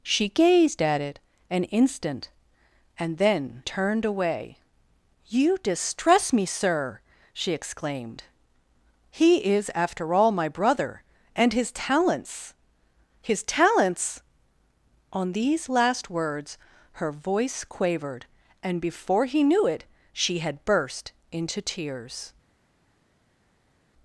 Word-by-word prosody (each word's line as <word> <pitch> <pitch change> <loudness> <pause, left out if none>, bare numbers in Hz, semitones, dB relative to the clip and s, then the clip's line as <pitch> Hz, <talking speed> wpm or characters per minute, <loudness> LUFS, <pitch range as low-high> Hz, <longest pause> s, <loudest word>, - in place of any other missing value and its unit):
She 210 -2 +2
gazed 330 - +5
at 150 -2 +2
it 145 0 -8 0.3
an 180 0 0
instant, 255 +8 0 0.7
and 165 -1 -5
then 145 - +1
turned 205 +9 -1
away. 190 -6 -3 0.7
"You 305 +10 +2
distress 365 -1 +2
me, 210 -7 +3
sir!" 160 - -2 0.3
she - - -2
exclaimed. 130 -6 -7 0.9
"He 340 +2 +5
is, 200 +1 +1
after 170 0 -2
all, 215 +4 +6
my 170 -5 -1
brother, 205 - 0 0.3
and 235 +1 +4
his 245 0 -1
talents, 320 +6 -1 0.7
his 220 -2 -1
talents," 325 - +3 0.9
On 185 -2 -3
these 285 - 0
last 250 0 +2
words 155 -4 -5 0.4
her 160 -4 -5
voice 195 - -3
quavered, 150 - -4 0.4
and 180 -2 -3
before 185 +7 0
he 295 +3 +2
knew 375 +10 +5
it - - -2 0.3
she 180 -2 +1
had 155 -3 -6
burst 180 -11 -1 0.2
into 165 +4 -5
tears. 140 - -8
195 Hz, 110 wpm, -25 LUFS, 165-250 Hz, 0.9 s, all